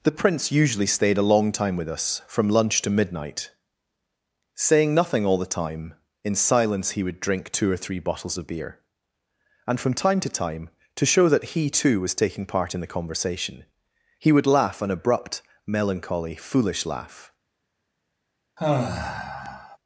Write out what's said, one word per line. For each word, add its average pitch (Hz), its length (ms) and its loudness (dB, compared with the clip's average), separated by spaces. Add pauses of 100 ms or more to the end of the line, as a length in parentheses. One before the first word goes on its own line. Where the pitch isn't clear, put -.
The 151 80 4
prince 160 400 0
usually 127 360 2
stayed 101 320 2
a 101 80 2
long 107 240 4
time 101 240 -2
with 82 120 -4
us, - 380 -6
from 104 240 0
lunch 110 320 2
to - 80 -4
midnight, 92 600 -2 (1040)
saying 151 400 2
nothing 143 320 2
all 95 100 4
the 90 220 -4
time; 80 340 -6 (300)
in 104 100 -2
silence 107 580 2
he 104 120 -4
would 90 160 -4
drink 95 320 -2
two 98 200 0
or 92 60 0
three 92 220 -6
bottles 85 360 -4
of 82 120 -8
beer, 80 320 -8 (880)
and 123 120 -2
from 131 140 0
time 196 280 2
to - 80 -4
time, 82 400 -6 (260)
to - 100 2
show 180 240 6
that - 240 2
he 156 160 0
too 120 320 2
was 92 140 -4
taking 101 320 -2
part 90 260 -2
in 90 80 -4
the 85 140 -10
conversation, 82 680 -6 (560)
he 160 100 4
would 143 160 6
laugh 135 360 2
an 98 100 -2
abrupt, - 500 -2 (240)
melancholy, 90 720 -2
foolish 107 500 0
laugh. - 460 -10 (2500)